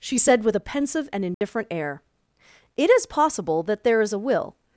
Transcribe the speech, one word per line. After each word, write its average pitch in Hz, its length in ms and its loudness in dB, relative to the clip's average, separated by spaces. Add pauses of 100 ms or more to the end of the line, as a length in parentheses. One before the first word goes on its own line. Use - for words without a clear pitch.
She - 160 -4
said 247 300 2
with 214 100 2
a 202 60 0
pensive 285 500 -4
and 196 140 -4
indifferent 202 460 -6
air: 151 320 -6 (760)
"It 320 140 4
is 508 160 6
possible 170 560 0
that 208 200 -4
there 226 160 4
is 214 140 0
a 202 60 -4
will." 214 360 -2 (200)